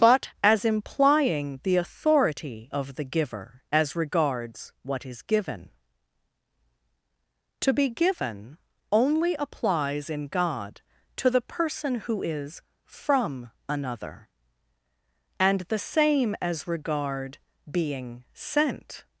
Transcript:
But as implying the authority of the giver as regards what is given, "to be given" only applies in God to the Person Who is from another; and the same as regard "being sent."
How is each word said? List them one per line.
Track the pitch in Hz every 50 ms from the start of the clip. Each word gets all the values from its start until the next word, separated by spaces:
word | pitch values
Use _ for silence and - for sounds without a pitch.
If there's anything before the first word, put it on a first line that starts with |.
But | 233 226 247 262 - - _ _ -
as | 208 220 208 -
implying | 226 220 214 - - - - 277 277 294 311 294 233 165 147 143 143 139 135
the | - 190 180
authority | 180 170 - - - - 311 311 294 240 165 147 - - 143 117 110 113 -
of | - 143 135 139 131
the | 156 143
giver | 131 - 165 151 - - 101 95 - - 127 _ _
as | 147 156 156 143 -
regards | 170 160 147 - 170 156 143 131 120 120 117 113 - - - _ _
what | _ 135 139 131 -
is | 131 123 -
given, | - - 214 208 190 - 117 92 85 - _ _ _ _ _ _ _ _ _ _ _ _ _ _ _ _ _ _ _ _ _ _ _ _ _ _ _ _ _ _ _ _ _ _ _ _ _ _
"to | - 269
be | 233 285 277
given" | 262 233 - 330 359 370 - - 117 107 101 104 120 147 _ _ _ _ _ _ _
only | 208 220 254 285 302 320 330 349 359
applies | - 294 - - - - 208 180 160 143 139 143 147 147 -
in | 156 147 147
God | 143 - 180 180 170 143 117 101 101 - - _ _ _ _ _ _ _
to | - - 254
the | 233 254
Person | - - - - 330 311 - - - 277 254 226 - -
Who | 226 202 -
is | 170 156 147 143 147 - - _ _ _ _ _
from | _ - - - - 277 262 226 160 135 127 120 117 _ _ _ -
another; | 147 143 139 131 120 - - 76 82 95 101 _ _ _ _ _ _ _ _ _ _ _ _ _ _ _ _ _ _ _ _ _ _ _
and | 185 196 196 185 180 _
the | 226
same | 202 - - - 320 302 302 294 285 254 214 202 -
as | - 175 170 151 -
regard | - 170 160 147 156 151 147 143 139 135 135 135 135 139 _ _ _ _ _ _ 147
"being | 139 180 165 147 139 131 127 120 120 123 - _ _
sent." | - - - - 294 311 277 180 - - - - - - _ _ _